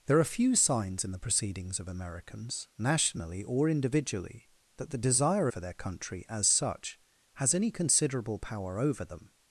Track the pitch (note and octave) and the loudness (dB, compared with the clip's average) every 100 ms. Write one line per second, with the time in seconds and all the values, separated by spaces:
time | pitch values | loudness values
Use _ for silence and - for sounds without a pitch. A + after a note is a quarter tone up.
0 | - D3+ D3+ - B3+ B3 - A#2+ G2 F#2 | 6 4 4 2 4 6 4 4 0 -4
1 | G2 F#2 A#2 - G#2 F#2+ F#2 F#2 F2+ F2+ | -4 -4 0 0 0 -6 -6 -6 -6 -8
2 | F2 E2+ - G#2+ A2+ - - - A#2 D#3 | -8 -10 -12 -12 -8 -10 -10 -4 0 2
3 | - A#2 E2 F#2 - B2 D#3 D3+ C3 D3+ | 2 0 -6 -8 -2 2 2 2 2 2
4 | - G2+ F2 A2+ _ _ _ - - B2+ | 0 -6 -6 -14 _ _ _ -12 -8 -2
5 | B2+ B2 C#3+ G3+ C#3+ - F2+ - G2+ F2 | 2 4 4 4 0 -2 -10 -6 -6 -6
6 | - F#2 - A2 G2+ - C3 - - - | -8 -10 -8 0 2 4 0 -4 -10 -14
7 | _ _ _ - C3+ F3+ A3 - E3+ - | _ _ _ -2 0 2 0 0 2 4
8 | D3+ C3 A2 G#2 - G#2+ F#2 F#2+ C#3+ C3 | 2 -2 -4 -6 -6 -6 -4 0 0 0
9 | F2+ E2+ - _ _ | -6 -12 -16 _ _